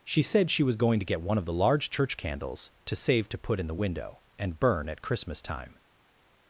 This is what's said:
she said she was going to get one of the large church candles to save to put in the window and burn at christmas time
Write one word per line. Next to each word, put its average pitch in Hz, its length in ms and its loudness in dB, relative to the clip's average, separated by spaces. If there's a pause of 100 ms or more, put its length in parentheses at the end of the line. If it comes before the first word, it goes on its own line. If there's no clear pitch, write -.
she - 180 2
said 185 280 4
she - 140 2
was 127 120 4
going 113 240 4
to 95 60 -2
get 87 160 -2
one 98 160 0
of 90 80 0
the 85 80 -4
large 113 360 2
church - 280 -2
candles 71 540 -6 (140)
to 147 100 -2
save 120 340 2
to - 80 -6
put 104 220 -2
in 85 80 -2
the 80 60 -4
window 80 480 -4 (160)
and 90 220 -4
burn 85 300 0
at 76 120 -8
christmas - 400 -4
time 64 360 -10 (720)